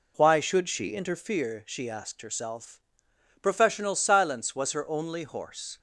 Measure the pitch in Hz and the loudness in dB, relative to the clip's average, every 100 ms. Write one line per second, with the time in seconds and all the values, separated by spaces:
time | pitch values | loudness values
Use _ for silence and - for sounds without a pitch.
0 | _ - 156 160 - 190 180 - 196 208 | _ 6 6 6 4 0 0 -4 -4 -4
1 | 185 175 - 196 117 110 - - 120 107 | -6 -8 -4 -2 -2 -6 -12 -8 -8 -8
2 | 98 - 110 - 117 113 - - _ _ | -12 -14 -10 -8 -8 -10 -14 -20 _ _
3 | _ _ _ _ 196 190 226 - 208 190 | _ _ _ _ -2 4 4 4 -4 -2
4 | - 196 175 123 - 131 135 151 143 156 | 4 4 4 -2 -6 -4 -4 -4 -4 -4
5 | 165 165 147 110 85 - - - | -4 -8 -8 -10 -10 -12 -14 -14